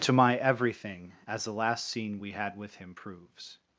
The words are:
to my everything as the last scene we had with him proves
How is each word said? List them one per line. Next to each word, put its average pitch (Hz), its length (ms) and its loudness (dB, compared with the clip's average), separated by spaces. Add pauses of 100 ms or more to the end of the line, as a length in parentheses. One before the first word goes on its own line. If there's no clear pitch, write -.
to - 120 4
my 127 240 8
everything 110 720 0 (160)
as 107 160 -6
the 110 80 -6
last 110 380 0
scene 107 320 -4
we 101 140 -10
had 101 220 -4
with 101 200 -12
him 90 220 -16
proves - 640 -18 (200)